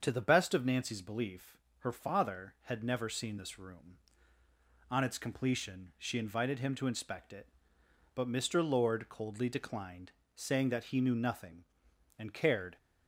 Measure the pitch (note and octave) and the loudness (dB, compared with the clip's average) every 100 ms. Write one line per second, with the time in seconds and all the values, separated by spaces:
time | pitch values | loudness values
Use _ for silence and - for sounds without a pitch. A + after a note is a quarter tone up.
0 | - B2 A2 E3+ F3+ E3+ B2+ B2+ - G#2 | 0 0 6 6 6 2 4 0 0 -8
1 | F2+ G#2+ A2 F#2 - - _ _ B2+ - | -6 -4 -4 -6 -18 -20 _ _ -6 -4
2 | - F#3+ C3 F#2 G2 _ - A#2 A#2 B2 | 0 2 2 -2 -12 _ -6 -4 0 0
3 | A2+ - A2+ G#2 F#2+ - F#2+ F2 F2 F2+ | -2 -4 -4 -6 -8 -12 -14 -14 -20 -20
4 | _ _ _ _ _ _ _ _ - B2+ | _ _ _ _ _ _ _ _ -2 2
5 | C3 - A#2+ - C3 B2 - F#2 F2+ _ | 2 -2 -6 0 0 0 -2 -10 -16 _
6 | - A#2+ A2 A2+ B2 C3+ C3+ C3 C3 A2+ | -4 -4 -2 0 0 0 -2 0 -2 -2
7 | - F#2+ - G2+ - _ _ _ _ _ | -6 -10 -10 -16 -16 _ _ _ _ _
8 | _ - B2 B2 - F3 D#3+ C3 A2+ A2+ | _ -4 0 0 2 2 4 4 4 2
9 | A2 - A2 G#2 B2 B2+ - A2+ F#2 F2+ | -4 -8 -8 0 0 0 -4 -6 -6 -12
10 | F2+ _ _ - - C3+ C3+ A#2+ - C3 | -16 _ _ -14 0 2 2 0 0 2
11 | B2+ A#2+ A#2+ - F2+ E2+ - _ _ _ | 4 4 0 -2 -12 -18 -20 _ _ _
12 | _ - A2 - D#3+ A2 F2+ - _ _ | _ -14 -12 2 2 2 -2 -12 _ _